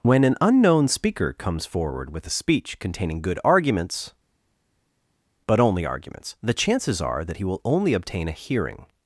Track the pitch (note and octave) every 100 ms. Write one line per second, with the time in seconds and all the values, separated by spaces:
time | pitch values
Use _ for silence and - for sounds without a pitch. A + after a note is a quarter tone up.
0 | A#2+ C3 C3 - F#3+ C4 G#3 D#3+ C#3 -
1 | - - D2 - G2 E2 - F2+ D#2+ C2
2 | C2+ D#2 - - - D#3 - - F#2+ F2
3 | F2 D#2+ E2+ F2 C#3+ F#3 D3 G2 F2 -
4 | - _ _ _ _ _ _ _ _ _
5 | _ _ _ _ - A2 A#2+ F2+ D2+ B1+
6 | - - - - A2 - - B3+ - F2
7 | C#2 B1+ E2+ E2+ F#2+ F#2 - E3 G3 G2+
8 | - F#2 E2 D#2 - B2+ C#2 G1+ - _